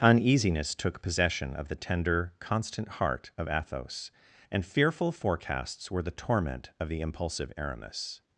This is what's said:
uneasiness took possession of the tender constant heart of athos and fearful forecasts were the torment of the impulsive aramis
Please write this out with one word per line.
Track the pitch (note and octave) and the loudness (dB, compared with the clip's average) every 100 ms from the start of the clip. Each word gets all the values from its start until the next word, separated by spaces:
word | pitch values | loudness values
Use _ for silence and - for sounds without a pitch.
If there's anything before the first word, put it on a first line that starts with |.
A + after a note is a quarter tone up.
uneasiness | A#2 A#2 B2 C3+ G#2 D#2 D2+ | 10 8 8 6 4 2 0
took | - F#2+ - | -2 -2 -2
possession | F#2 E2 F2 - C#2 | -4 2 2 2 -6
of | C#2 D2 | -6 -6
the | |
tender | D#2 - F2 E2+ E2+ F2 _ | -8 -2 0 2 2 0 _
constant | - G#2+ A2+ - G#2+ | -2 -2 -2 -8 -10
heart | - F2 B1 - - | -2 0 0 -8 -6
of | D#2+ | -2
athos | D#2 D#2+ C2 B1+ - - _ _ - - | -2 -2 -8 -8 -12 -14 _ _ -20 -4
and | G2+ | -4
fearful | F2+ - D3+ D#3+ E3+ | -2 2 2 2 -4
forecasts | - G#2 E2 - C2 C2 - - | 0 -2 -2 -2 -4 -4 -12 -6
were | F2+ | -4
the | E2 | -4
torment | - - A2+ D#2 B1+ - _ | -6 0 0 0 -4 -12 _
of | D#2+ | -4
the | D#2+ | -2
impulsive | D#2+ - E2+ - C#2+ - | -4 -2 -4 -4 -8 -6
aramis | D2 A#1+ G#1 - - - _ | -6 -6 -10 -10 -10 -12 _